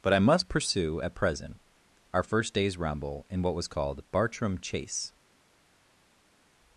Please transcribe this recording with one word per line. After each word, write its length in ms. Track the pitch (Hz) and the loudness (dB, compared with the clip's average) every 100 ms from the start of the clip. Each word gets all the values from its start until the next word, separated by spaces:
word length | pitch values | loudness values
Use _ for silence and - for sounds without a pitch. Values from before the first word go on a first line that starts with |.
But 120 | 95 | 4
I 60 | 95 | 6
must 300 | 104 180 - | 6 4 2
pursue 500 | 156 - 101 80 82 | -2 0 0 0 -2
at 140 | 85 | -4
present 460 | - 92 76 64 - _ _ _ _ _ | 0 -2 0 -10 -16 _ _ _ _ _
our 100 | 92 | -2
first 320 | - 110 110 | 2 0 0
day's 240 | 104 98 92 | 0 0 0
ramble 500 | 80 76 71 71 - | -4 -4 -6 -8 -6
in 120 | 95 | 0
what 120 | 90 | 0
was 140 | 82 80 | 0 -4
called 360 | 80 71 69 - | -2 -2 -4 -4
Bartram 460 | 92 117 - 107 90 | 0 0 -2 -4 -4
Chase. 520 | - 82 - - - _ _ _ _ _ _ _ _ _ _ _ _ _ _ _ _ | -4 -6 -6 -8 -8 _ _ _ _ _ _ _ _ _ _ _ _ _ _ _ _